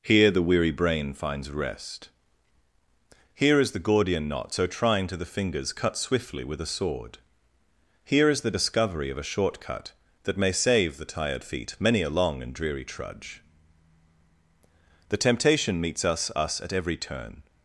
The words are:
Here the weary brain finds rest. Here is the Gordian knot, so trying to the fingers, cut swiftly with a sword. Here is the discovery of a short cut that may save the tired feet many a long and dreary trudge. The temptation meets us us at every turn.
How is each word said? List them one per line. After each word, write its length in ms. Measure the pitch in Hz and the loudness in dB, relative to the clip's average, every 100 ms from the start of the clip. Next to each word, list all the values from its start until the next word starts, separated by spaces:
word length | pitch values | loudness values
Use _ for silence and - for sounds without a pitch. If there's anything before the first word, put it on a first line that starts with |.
Here 280 | - 107 107 | 6 6 8
the 100 | 92 | 6
weary 300 | 85 87 85 | 4 4 4
brain 420 | 76 87 80 71 | 2 0 0 -4
finds 380 | 69 76 71 71 | -6 -6 -6 -8
rest. 580 | 73 67 50 - - - _ _ _ _ _ _ _ _ _ _ - _ | -6 -6 -6 -14 -16 -18 _ _ _ _ _ _ _ _ _ _ -20 _
Here 240 | - 147 147 | 0 4 4
is 120 | 131 | 2
the 140 | 98 | 0
Gordian 420 | 95 107 95 82 76 | 4 4 4 0 -2
knot, 280 | 69 - | -6 -6
so 120 | - | -2
trying 420 | 90 - 117 104 92 | -2 2 2 2 0
to 100 | 90 | -6
the 80 | |
fingers, 480 | 87 - 95 76 67 | -6 -4 -4 -4 -6
cut 240 | - 110 - | -4 -4 -4
swiftly 480 | - - - 71 | -2 -2 -2 -10
with 160 | 64 73 | -8 -6
a 40 | |
sword. 520 | 80 - 92 65 57 - _ _ _ _ _ _ _ _ | -6 -4 -4 -4 -10 -18 _ _ _ _ _ _ _ _
Here 240 | - 139 151 | 0 4 4
is 120 | 139 | 2
the 100 | 117 | -2
discovery 600 | 92 - 113 110 82 67 | -2 0 0 0 -2 -6
of 80 | 67 | -6
a 120 | 76 | -6
short 300 | - 95 - | 0 -2 -2
cut 320 | - 55 - _ _ _ | -10 -10 -12 _ _ _
that 140 | - 90 | -4 0
may 140 | 95 | 0
save 460 | 90 127 120 85 73 | 2 4 4 4 -2
the 80 | 78 | -10
tired 400 | - 76 64 - | -4 -4 -4 -6
feet 300 | 67 55 - | -8 -8 -2
many 220 | 104 117 | 2 2
a 80 | 76 | 2
long 320 | 80 90 67 | 2 0 0
and 100 | 62 | -10
dreary 320 | 64 80 69 | -6 -4 -4
trudge. 580 | 64 - 50 50 - - _ _ _ _ _ _ _ _ _ _ _ _ _ _ _ _ _ | -8 -12 -12 -12 -18 -18 _ _ _ _ _ _ _ _ _ _ _ _ _ _ _ _ _
The 80 | 104 | 0
temptation 600 | 123 120 147 151 - 87 | 2 4 4 4 0 0
meets 240 | 85 78 | -2 0
us 260 | 90 80 - - | 0 0 -2 -2
us 240 | 78 - | -2 -4
at 140 | 87 | -4
every 240 | 95 85 82 | -2 -2 -4
turn. 460 | - 67 57 - - _ | -6 -10 -10 -16 -20 _